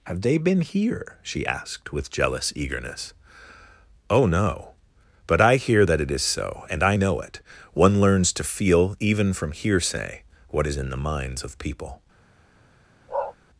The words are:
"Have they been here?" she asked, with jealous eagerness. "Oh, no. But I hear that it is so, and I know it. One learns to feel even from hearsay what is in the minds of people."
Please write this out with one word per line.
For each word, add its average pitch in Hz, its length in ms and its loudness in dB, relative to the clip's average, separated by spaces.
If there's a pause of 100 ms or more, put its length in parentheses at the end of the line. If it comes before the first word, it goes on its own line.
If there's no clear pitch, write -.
"Have 90 160 -6
they 131 180 2
been 180 220 2
here?" - 600 -4
she - 240 -8
asked, - 480 -10
with 69 180 -6
jealous 65 460 -2
eagerness. 64 560 -8 (960)
"Oh, 120 160 6
no. 90 440 0 (560)
But 85 160 4
I 120 160 6
hear 107 260 4
that 82 180 4
it 71 120 -2
is 67 100 -2
so, - 480 -6
and 82 140 -2
I 101 140 4
know 98 260 2
it. - 200 -14 (340)
One 98 260 6
learns 98 320 4
to - 120 -6
feel 92 540 2
even 104 340 0
from 80 200 -6
hearsay 82 720 -4 (240)
what 73 180 -2
is 71 100 -4
in 65 140 -6
the 65 60 -8
minds 67 480 -6
of - 140 -16
people." - 440 -10 (1600)